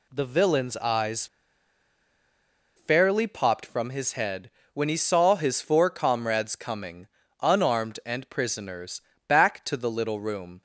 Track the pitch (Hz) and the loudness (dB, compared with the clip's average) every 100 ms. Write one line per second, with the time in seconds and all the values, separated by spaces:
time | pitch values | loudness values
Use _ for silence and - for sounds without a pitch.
0 | _ 127 131 139 196 143 127 - 120 113 | _ -8 0 2 4 2 0 -4 -2 0
1 | 110 113 - _ _ _ _ _ _ _ | 0 -4 -10 _ _ _ _ _ _ _
2 | _ _ _ _ _ _ _ _ - 160 | _ _ _ _ _ _ _ _ 2 4
3 | 190 208 226 - 123 110 - 123 117 135 | 4 2 -2 0 0 0 -4 -6 -6 -6
4 | 131 - 104 95 95 _ _ - 147 160 | -8 -6 -6 -6 -12 _ _ -6 -4 -2
5 | - 175 180 202 147 - - 156 175 - | 0 4 4 4 0 -2 2 4 4 2
6 | 143 120 113 110 110 - - 107 92 85 | 0 0 0 -2 -2 -8 -8 -8 -8 -14
7 | - _ _ _ 143 202 156 117 113 - | -20 _ _ _ 2 4 2 0 -2 -10
8 | - 123 - - 123 - 98 90 90 - | -8 -8 -6 -4 -4 -4 -8 -10 -12 -14
9 | _ _ - 147 190 - - 127 120 113 | _ _ 2 4 4 0 -8 -4 -4 -2
10 | 110 107 107 101 90 90 | -4 -4 -4 -6 -10 -14